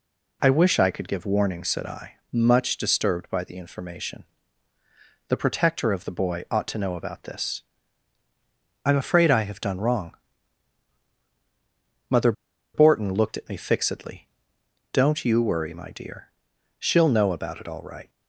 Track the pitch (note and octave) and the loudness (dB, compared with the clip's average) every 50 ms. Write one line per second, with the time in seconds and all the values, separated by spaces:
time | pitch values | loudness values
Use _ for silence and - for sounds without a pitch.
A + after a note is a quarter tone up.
0 | _ _ _ _ _ _ _ _ - C3+ C3+ D3+ F3 F3+ - - G2 F#2+ - - | _ _ _ _ _ _ _ _ 2 4 4 4 2 2 4 2 2 2 2 -4
1 | F#2+ - G2 F2+ - G2+ G2 G#2 G2+ G2 F2+ E2+ - - - - - - G2 G2 | -6 -6 -6 -4 -2 0 0 2 2 0 -2 -4 -6 -6 -6 -6 -6 -8 -10 -12
2 | G2 - - _ _ _ - A#2+ A#2 A#2+ B2 B2+ B2+ - - - - G2 - - | -14 -18 -20 _ _ _ -2 2 4 6 4 4 4 -2 -6 -4 -2 -4 -2 0
3 | - G#2 F2+ F2 - _ - F2+ F2+ - F2+ F#2 F2 - - - F2+ F2+ F2 E2+ | 0 0 0 -2 -4 _ -6 -6 -6 -6 -10 -14 -14 -12 -12 -10 -10 -10 -10 -10
4 | - - - - - _ _ _ _ _ _ _ _ _ _ _ _ _ _ _ | -10 -10 -12 -14 -18 _ _ _ _ _ _ _ _ _ _ _ _ _ _ _
5 | - _ _ _ _ _ B2+ - - C3 - - - E3 - - - A#2 G2+ F2+ | -20 _ _ _ _ _ -4 0 0 -2 0 2 0 0 0 0 0 0 0 0
6 | - - F2+ - G2 F2+ F2 F2 - _ A#2 A2 - - - G#2+ G2 F#2+ F2+ E2+ | -4 -8 -4 -2 -2 -2 -2 -6 -6 _ -2 -2 -2 -2 -6 -4 -4 -4 -4 -4
7 | F2+ F#2+ F#2 - - - E2 - - - - - _ _ _ _ _ _ _ _ | -6 -8 -10 -10 -12 -14 -10 -8 -8 -8 -10 -12 _ _ _ _ _ _ _ _
8 | _ _ _ _ _ _ _ _ _ _ _ _ _ _ _ _ _ C#3 C#3+ C#3 | _ _ _ _ _ _ _ _ _ _ _ _ _ _ _ _ _ 0 0 0
9 | - - - E3+ E3+ D#3+ C3+ A2 G#2+ G2+ G2+ - - G#2 F#2+ F2+ G#2 A#2 B2 G#2+ | 0 2 2 4 4 4 4 2 2 -2 -6 -4 -4 -4 -4 0 0 0 0 0
10 | E2+ F#2 - _ _ _ _ _ _ _ _ _ _ _ _ _ _ _ _ _ | -4 -8 -14 _ _ _ _ _ _ _ _ _ _ _ _ _ _ _ _ _
11 | _ _ _ _ _ _ _ _ _ _ _ _ _ _ _ _ _ _ _ _ | _ _ _ _ _ _ _ _ _ _ _ _ _ _ _ _ _ _ _ _
12 | _ _ C3+ A#2+ A#2 B2 G#2+ _ _ _ _ _ _ _ _ - D3+ D#3 - - | _ _ 2 4 4 4 0 _ _ _ _ _ _ _ _ 6 6 6 6 4
13 | G#2+ G2 F#2+ G2+ A2 - - - _ - G#2 - - - A#2 - - - - - | 0 -2 2 2 0 0 0 -12 _ -8 -10 -10 0 0 0 0 0 -6 -6 -6
14 | - - - - _ _ _ _ _ _ _ _ _ _ _ _ _ _ - C3+ | -10 -16 -16 -16 _ _ _ _ _ _ _ _ _ _ _ _ _ _ 0 2
15 | C3 D3 D3+ - - B2 A2+ A#2 A#2 A2 F2 E2 D#2+ D#2+ E2 E2+ E2+ E2 - - | 2 2 2 0 0 0 2 2 2 0 0 -2 -4 -6 -8 -10 -14 -14 -12 -12
16 | - - - - - _ _ _ _ _ _ _ _ _ _ _ - - - E3+ | -12 -12 -12 -14 -18 _ _ _ _ _ _ _ _ _ _ _ -6 2 4 4
17 | E3 D3+ A#2+ A2 G#2 G2 F2 D#2+ E2 E2 D#2+ - - E2 E2 D#2+ E2 E2 D#2+ D#2 | 4 6 4 4 4 2 0 -2 -6 -8 -8 -10 -10 -10 -10 -10 -12 -12 -14 -14
18 | - _ _ _ _ | -16 _ _ _ _